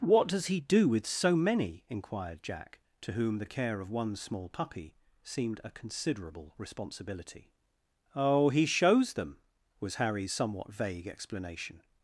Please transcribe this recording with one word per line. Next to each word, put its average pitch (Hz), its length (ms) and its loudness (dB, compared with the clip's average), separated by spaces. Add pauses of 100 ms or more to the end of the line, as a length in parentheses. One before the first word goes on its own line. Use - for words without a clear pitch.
"What 214 260 6
does 180 200 -2
he 185 120 0
do 185 300 6
with 113 160 2
so - 300 2
many?" 165 520 0
inquired 95 540 -8
Jack, - 380 -10 (220)
to - 100 -8
whom 110 260 0
the 104 80 -4
care 117 340 -4
of 95 120 -8
one 110 240 -2
small 92 340 -8
puppy 92 460 -8 (260)
seemed 113 420 -4
a 113 60 -10
considerable 87 880 -8
responsibility. - 920 -10 (640)
"Oh, 143 340 6
he 151 160 4
shows 226 480 4
them," 80 240 -6 (420)
was 98 160 -6
Harry's 104 380 0
somewhat 107 400 -4
vague 95 340 -6
explanation. 90 760 -10 (220)